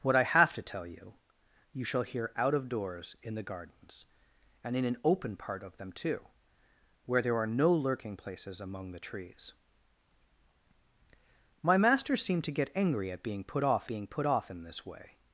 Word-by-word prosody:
What 130 -1 +4
I 130 - +8
have - - +8
to - - -7
tell - - -8
you, 85 -1 -15 0.6
you 130 - -5
shall 125 +1 0
hear 115 -2 -5
out 140 - +3
of 135 -3 -1
doors 95 -8 -5
in 110 -1 -8
the 110 - -5
Gardens 90 -5 -11 0.6
and 120 +1 -3
in 130 - +1
an 125 0 0
open 150 - +2
part - - -7
of - - -14
them, - - -11
too, - - -3 0.8
where 125 0 +3
there 120 -1 +1
are 110 -1 +1
no 140 +10 +5
lurking 130 - -1
places 95 0 -10
among 95 -1 -9
the 90 - -12
trees.' 90 -1 -11 2.1
My 180 +3 +6
master 260 +6 +6
seemed 180 -8 0
to 155 - -3
get 140 -1 0
angry 150 - +1
at 90 - -10
being 105 -4 -5
put 140 +7 -2
off 135 - +2
being 105 -4 -6
put 145 +5 -2
off 140 - +1
in 85 -3 -11
this 85 - -8
way. - - -16
120 Hz, 190 wpm, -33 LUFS, 95-140 Hz, 2.1 s, I